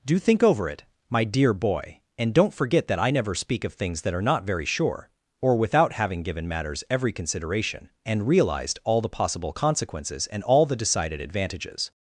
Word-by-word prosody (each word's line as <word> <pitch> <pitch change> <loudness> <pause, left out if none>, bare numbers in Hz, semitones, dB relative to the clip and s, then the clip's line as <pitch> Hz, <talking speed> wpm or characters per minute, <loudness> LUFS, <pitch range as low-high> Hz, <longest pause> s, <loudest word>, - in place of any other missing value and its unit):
"Do 155 +7 +2
think 220 +4 +3
over 215 -7 +5
it, - - -10 0.3
my 115 -2 +2
dear 130 +3 +3
boy, 95 - -3 0.2
and 115 -1 -1
don't 180 +4 +5
forget 150 +3 +1
that - - 0
I 125 - +2
never 115 -9 0
speak - - -3
of - - -5
things 85 -5 -5
that 95 - -3
are 90 - -3
not 100 - +2
very 95 -6 -3
sure, - - -1 0.3
or 130 -1 +4
without 150 +9 +4
having 100 -7 -3
given 85 -1 -6
matters 80 -3 -5
every 130 -4 0
consideration, 90 -5 -4 0.2
and 110 -1 -1
realized 175 +5 +2
all 115 +1 +2
the 115 - -4
possible - - -3
consequences 145 - -2
and 105 -1 -7
all 140 +6 +6
the 135 - -2
decided 80 -8 0
advantages." 90 +7 -5
110 Hz, 195 wpm, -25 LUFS, 90-135 Hz, 0.3 s, all